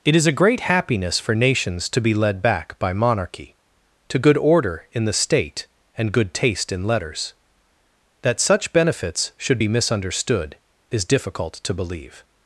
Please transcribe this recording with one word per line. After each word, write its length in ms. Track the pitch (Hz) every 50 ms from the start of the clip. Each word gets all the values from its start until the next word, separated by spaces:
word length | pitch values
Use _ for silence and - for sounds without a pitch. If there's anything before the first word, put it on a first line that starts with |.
| _
It 120 | 151 151
is 100 | 170 151
a 140 | 165 143 -
great 220 | 175 214 254 226
happiness 580 | - - 185 185 - - 127 98 92 87 - -
for 160 | - - 110
nations 520 | 110 123 131 131 - - 101 87 90 - -
to 120 | - 127
be 140 | 110 117 107
led 260 | 104 107 104 98 95
back 400 | - 117 104 85 - - - _
by 140 | 101 92 92
monarchy 640 | 101 113 120 117 101 90 - - - 71 - _ _ _ _ _ _ _ _ _ _ _
to 100 | _ -
good 200 | 135 120 151 143
order 480 | 143 - 147 165 170 127 95 82 80 - _ _
in 100 | 120 110
the 80 | 107
state 560 | 98 - - - 165 135 87 73 _ - - _ _ _ _ _ _
and 200 | - 113 107 95
good 200 | 120 110 92 -
taste 380 | - - 131 95 - - -
in 140 | 95 90 92
letters. 480 | 107 117 107 85 78 78 - - - _ _ _ _ _ _ _ _ _ _ _ _ _ _ _ _ _ _
That 180 | - 123 117 -
such 320 | - - - 320 - -
benefits 600 | - 170 165 165 135 - - 87 - - - - _
should 240 | _ - - 135
be 100 | 110 113
misunderstood 920 | 104 110 120 - - 117 104 95 92 - - - - 123 98 78 73 - _ _ _ _ _ _ _
is 120 | - 110 -
difficult 520 | - 139 127 - 98 - - 90 82 -
to 180 | - - - 95
believe. 540 | 87 92 85 90 82 67 62 - - _ _ _ _ _